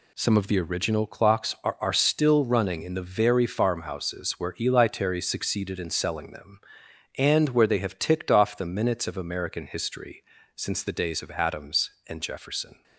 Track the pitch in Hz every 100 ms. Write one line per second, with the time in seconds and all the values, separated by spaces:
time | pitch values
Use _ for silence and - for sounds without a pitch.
0 | _ - - 110 98 98 85 90 - 107
1 | 107 - 107 110 - - 110 - 98 -
2 | - - 151 151 123 120 101 82 85 92
3 | 90 95 113 123 117 - 98 85 80 73
4 | - - - - 90 - 120 127 117 -
5 | 95 90 - - - 104 95 92 85 -
6 | 90 80 73 - - 98 - - - -
7 | _ - 139 156 151 120 107 101 95 -
8 | - 160 - 110 104 - 87 92 117 113
9 | - 92 85 90 87 85 80 82 - -
10 | - - _ _ _ - - 95 - 92
11 | 85 80 80 80 82 80 73 - - _
12 | - 80 - 67 - - - - _